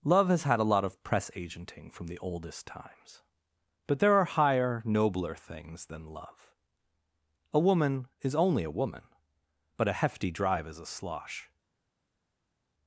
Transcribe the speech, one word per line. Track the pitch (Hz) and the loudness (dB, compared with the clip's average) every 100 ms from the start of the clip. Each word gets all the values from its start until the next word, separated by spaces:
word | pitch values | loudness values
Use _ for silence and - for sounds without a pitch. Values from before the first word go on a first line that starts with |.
Love | 143 185 185 | 4 4 6
has | 175 | 2
had | 143 117 | 4 4
a | 107 | 4
lot | 101 | 4
of | 98 - | 2 -6
press | - 104 - | 0 0 0
agenting | - 87 85 87 - 80 | -10 -10 -10 -12 -14 -18
from | - 85 | -12 -10
the | 87 | -8
oldest | 95 87 82 - | -6 -6 -8 -12
times; | - - - - - - _ _ _ _ _ _ | -14 -14 -16 -20 -20 -20 _ _ _ _ _ _
but | - 143 | -4 2
there | 208 | 6
are | 202 | 6
higher, | 175 - 143 131 127 117 | 4 4 4 4 2 0
nobler | 113 107 107 92 85 | 2 4 4 2 -4
things | 80 - 82 80 82 | -8 -12 -14 -12 -14
than | - 80 78 | -12 -12 -12
love. | 78 - - - _ _ _ _ _ _ _ _ _ _ | -14 -16 -20 -20 _ _ _ _ _ _ _ _ _ _
A | 151 | 2
woman | 175 185 143 135 127 _ | 4 4 2 0 -6 _
is | 135 | -2
only | 143 190 131 | 0 2 2
a | 80 | -2
woman, | 80 127 64 _ _ _ _ _ _ _ - | -4 -4 -6 _ _ _ _ _ _ _ -2
but | 104 | -2
a | 92 | 0
hefty | 151 - 95 | -2 -2 -6
drive | 82 98 87 | -2 0 0
is | 78 80 | -4 -12
a | 82 | -14
slosh. | - 92 80 - - - _ _ _ _ _ _ _ _ _ _ _ _ _ | -10 -8 -8 -8 -14 -14 _ _ _ _ _ _ _ _ _ _ _ _ _